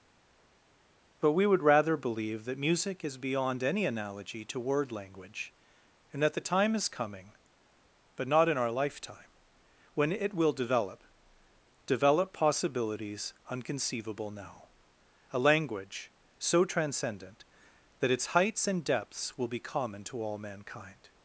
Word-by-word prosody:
But 150 -1 +5
we 190 +5 +4
would 195 -3 +5
rather 150 +2 +7
believe 110 -5 -4
that 130 +1 -5
music 170 +5 0
is 135 -4 -6
beyond 130 -1 -1
any 185 +10 +1
analogy 105 - -5
to 130 +5 -6
word 135 +2 -1
language 95 -1 -10 0.6
and 140 - -7
that 150 0 +4
the - - -3
time 200 +5 +3
is 210 - +1
coming, 105 -4 -9 0.8
but 130 - -5
not 160 +4 +6
in 155 - +2
our 120 -2 +1
lifetime, 135 +4 -5 0.6
when 150 +1 +2
it 200 +1 -2
will 165 -4 +3
develop 130 -2 -1 0.8
develop 150 +7 +4
possibilities 115 - -1 0.2
unconceivable 115 -5 -4
now, 100 -2 -15 0.7
a - - 0
language, 145 -9 +2 0.3
so 170 +1 +5
transcendent, 150 - -3 0.6
that 130 - +2
its 130 - +2
heights 185 +6 +3
and 190 -4 -1
depths - - -2
will 125 -3 -3
be 120 -1 -5
common 115 -9 -5
to 120 +3 -7
all 105 -1 -4
mankind. 100 -1 -14
130 Hz, 135 wpm, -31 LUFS, 110-155 Hz, 0.8 s, rather